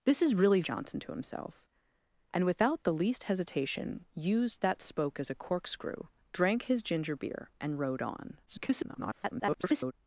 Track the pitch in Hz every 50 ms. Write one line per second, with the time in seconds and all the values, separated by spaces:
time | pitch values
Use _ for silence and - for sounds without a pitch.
0 | _ 254 285 - 349 302 226 180 190 202 202 190 165 - 120 - - - - -
1 | - - 73 - - - - - - - - _ _ _ _ _ _ _ _ _
2 | _ _ _ _ _ _ - 175 180 180 175 - 208 254 320 - _ 180 160 156
3 | 180 226 254 - - - 196 185 175 - - 147 135 - - - - - - -
4 | 175 _ _ 165 151 180 214 226 247 233 - - - 190 - - - - - -
5 | 151 143 - - 139 - 135 - - - 180 175 - - - - - - - -
6 | - - _ _ _ _ - - 180 185 214 240 - - 254 240 - - 170 160
7 | 156 156 147 - - - - - - - _ _ - 147 147 143 143 135 131 127
8 | 117 107 - - - - - - _ - - - - - 262 - - - - -
9 | - - - - - - - - - 202 - - - - 302 - 127 131 - _
10 | _